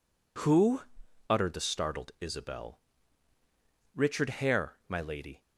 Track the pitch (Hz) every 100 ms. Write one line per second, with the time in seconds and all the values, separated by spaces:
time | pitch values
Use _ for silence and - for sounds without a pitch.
0 | _ _ _ - 147 156 214 254 - -
1 | - - - 110 92 80 - - 78 71
2 | 67 _ 85 76 71 62 57 - _ _
3 | _ _ _ _ _ _ _ _ _ -
4 | 143 - 135 - 135 117 73 - _ 90
5 | 78 73 71 65 _